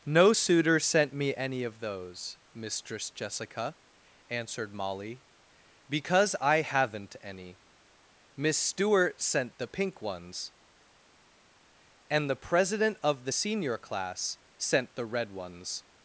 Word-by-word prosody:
"No 170 Hz, +8 st, +8 dB
suitor 165 Hz, -7 st, +6 dB
sent 150 Hz, -2 st, +4 dB
me 140 Hz, -1 st, -1 dB
any 130 Hz, -1 st, -3 dB
of 110 Hz, -2 st, -7 dB
those, 95 Hz, -4 st, -8 dB, 0.2 s
Mistress 110 Hz, -2 st, -5 dB
Jessica," -, -, -6 dB, 0.5 s
answered 115 Hz, -3 st, -5 dB
Molly, 100 Hz, +4 st, -7 dB, 0.6 s
"because 180 Hz, +8 st, +3 dB
I 150 Hz, +3 st, +5 dB
haven't 120 Hz, -9 st, -1 dB
any. 95 Hz, -3 st, -14 dB, 0.7 s
Miss 150 Hz, +2 st, +2 dB
Stewart 195 Hz, -2 st, +3 dB
sent 120 Hz, -3 st, 0 dB
the -, -, -5 dB
pink 195 Hz, 0 st, -4 dB
ones, 90 Hz, -4 st, -7 dB, 1.6 s
and 150 Hz, -1 st, +2 dB
the 135 Hz, -, 0 dB
President 205 Hz, +4 st, +2 dB
of 145 Hz, -4 st, +1 dB
the 135 Hz, -, -4 dB
senior 200 Hz, -, 0 dB
class 95 Hz, -3 st, -4 dB, 0.2 s
sent -, -, +1 dB
the 120 Hz, -, -5 dB
red 115 Hz, -2 st, -3 dB
ones. 90 Hz, -1 st, -8 dB
130 Hz, 120 wpm, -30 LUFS, 105-165 Hz, 1.6 s, No